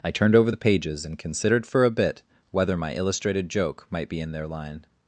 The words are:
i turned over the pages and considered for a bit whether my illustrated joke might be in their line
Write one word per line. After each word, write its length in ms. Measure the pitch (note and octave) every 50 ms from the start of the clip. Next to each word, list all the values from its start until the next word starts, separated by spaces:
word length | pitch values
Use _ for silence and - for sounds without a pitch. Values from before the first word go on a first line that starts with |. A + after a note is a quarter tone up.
| -
i 80 | E2+
turned 240 | D#2+ - G#2 G#2+ G#2+
over 160 | A#2 A2+ A2+
the 80 | -
pages 480 | - - A2 G2+ F2+ D#2 D#2+ D2+ D2 D#2
and 140 | D#2 D#2+ -
considered 480 | - E2 D#2 - - G#2+ A2+ A#2+ A2
for 180 | - - C3 B2+
a 60 | A#2+
bit 320 | A2+ A#2 G#2 D#2+ - - _ _ _ _ _ _
whether 260 | - F#2+ F#2 F2+ F#2
my 180 | E2+ D#2+ D#2 -
illustrated 540 | - F#2 F#2+ F#2 - - G#2 F#2+ G2 F#2 D#2+
joke 380 | - G#2 F2+ D2+ C#2 - - _
might 180 | - E2 D#2 -
be 120 | E2+ E2
in 100 | D#2+ D#2+
their 160 | D#2 D#2 D#2
line 380 | D#2 D#2+ D#2 D2+ D2+ D2+ D#2 - _ _ _ _